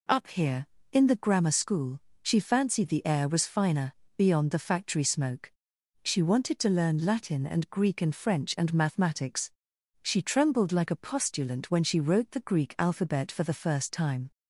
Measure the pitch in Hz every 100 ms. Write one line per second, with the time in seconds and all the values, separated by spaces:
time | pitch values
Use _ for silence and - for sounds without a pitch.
0 | - 262 - - 151 127 147 - - 269
1 | 262 233 214 190 165 - - 190 131 139
2 | - - - 220 - 247 269 - 170 151
3 | 160 147 143 160 - - 196 147 135 -
4 | - - 190 160 151 160 - 180 - 160
5 | 139 - 135 123 - _ _ _ _ _
6 | - - 160 226 - 311 220 180 165 156
7 | 165 220 - 143 135 165 160 196 202 -
8 | 160 - 226 165 131 - 165 160 156 -
9 | 180 151 131 - - _ _ _ _ _
10 | - 202 - 269 302 247 185 175 165 156
11 | - 277 - - 131 127 - 175 160 170
12 | 147 196 247 254 - 175 139 - 175 170
13 | 170 143 135 - 170 151 170 139 - -
14 | 156 127 131 _